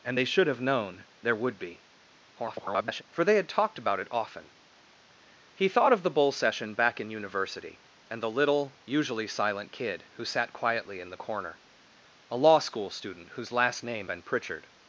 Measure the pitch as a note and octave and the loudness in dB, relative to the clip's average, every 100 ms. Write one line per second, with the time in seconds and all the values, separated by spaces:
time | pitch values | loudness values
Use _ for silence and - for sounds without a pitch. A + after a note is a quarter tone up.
0 | A#2+ B2+ B2+ - E3+ A#2+ B2+ C3+ G2+ F2+ | -2 0 2 4 4 2 0 0 0 -8
1 | - - A#2 A2 B2 G#2 F2 - - - | -18 -4 0 2 0 -4 -12 -12 -20 -20
2 | - - - - A2+ - - G3+ D#3 - | -20 -20 -20 -8 -8 -6 -2 -2 -2 -8
3 | - - E3+ G#3+ E3+ - G#3+ - A2 G2 | -8 0 4 4 4 2 0 0 0 0
4 | G2 A#2+ G#2+ E2+ D#2+ - - - - - | 0 -2 -4 -10 -18 -20 -20 -20 -20 -20
5 | - - - - - - F#3+ A#3+ A#3+ A3 | -20 -20 -20 -20 -20 -2 2 4 4 4
6 | E3+ D3+ C#3+ - A#2 - A2 G#2+ A#2+ - | 0 4 2 4 0 0 -6 2 2 0
7 | G#2+ A2 G2+ G2 F#2+ F#2 - - - - | -8 -8 -6 -4 -4 -6 -12 -16 -20 -20
8 | - A2+ A2+ A2+ C#3+ D3 C#3 - - C#3+ | -12 -6 -2 2 4 4 0 -10 -2 -2
9 | C#3+ A2+ G#2+ - G#2 G2+ G2+ - A#2 E2+ | 0 -2 -4 0 0 0 -8 -6 -6 -6
10 | - - A#2 B2+ A#2 - A#2 A#2 G2+ F#2+ | -10 -10 -4 -2 -4 -2 -2 -2 -4 -12
11 | F2+ F2+ - G#2 F2 E2 - - - - | -10 -10 -6 -6 -6 -12 -20 -20 -20 -20
12 | - - - A#2+ D3+ F3 - A#2 G2 - | -20 -20 -8 4 6 6 4 -6 -6 -6
13 | G#2 E2+ E2+ - A2+ A#2+ A#2+ - A#2+ A2 | -10 -12 -12 -12 -4 2 2 0 -8 -8
14 | F#2 F2+ - B2 - D#2 - - | -6 -10 -4 -4 -4 -10 -12 -20